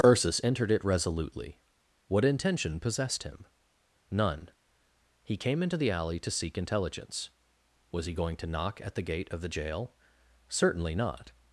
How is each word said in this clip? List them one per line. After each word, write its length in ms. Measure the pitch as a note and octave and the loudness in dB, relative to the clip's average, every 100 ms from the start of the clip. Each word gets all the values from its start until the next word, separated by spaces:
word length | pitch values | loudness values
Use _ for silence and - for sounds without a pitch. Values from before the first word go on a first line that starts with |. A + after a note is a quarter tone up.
Ursus 380 | B3 A#2+ - - | 10 8 4 2
entered 280 | A#2+ B2+ G#2+ | 0 0 2
it 140 | G#2+ | 2
resolutely. 720 | G2 F#2 F2+ E2 D#2+ - A1 - _ _ _ _ _ | 4 2 2 -2 -4 -6 -12 -14 _ _ _ _ _
What 180 | G2 | 2
intention 540 | C3 C#3 F#3+ F3 E2+ D#2+ | 4 2 0 -2 -2 -2
possessed 460 | A#2+ A2+ C3 - | -2 -2 -4 -4
him? 200 | D#2+ - - _ _ _ _ _ _ | -6 -12 -20 _ _ _ _ _ _
None. 400 | G2 G#2 D2+ F2 _ _ _ _ _ _ _ | 0 2 0 -10 _ _ _ _ _ _ _
He 120 | - G#2 | -6 -2
came 260 | B2 D3+ | 0 0
into 140 | F3+ E3+ | 0 0
the 140 | C3+ | 0
alley 280 | F2 E2 E2+ | 0 -2 -2
to 100 | - | -2
seek 260 | - E2+ G2 | -4 -4 -4
intelligence. 760 | F2+ G#2+ E2+ - - - - _ _ _ _ _ _ | -2 0 0 -6 -10 -10 -10 _ _ _ _ _ _
Was 160 | E2+ D#2+ | -4 -2
he 60 | |
going 240 | E2+ E2 D#2+ | -2 -2 -2
to 100 | E2 | -4
knock 340 | D#2+ F#2 - | -2 -2 -4
at 120 | G2+ | -8
the 80 | - | -6
gate 280 | F2 E2 - | -4 -4 -4
of 80 | E2+ | -6
the 80 | E2+ | -6
jail? 460 | D#2+ D2+ D#2+ A#2+ _ _ _ _ _ _ | -4 -4 -4 -8 _ _ _ _ _ _
Certainly 480 | - F#3 E2+ E2 | 2 2 2 -2
not. 380 | E2+ A#2 B1 - - _ | 0 -2 -4 -16 -20 _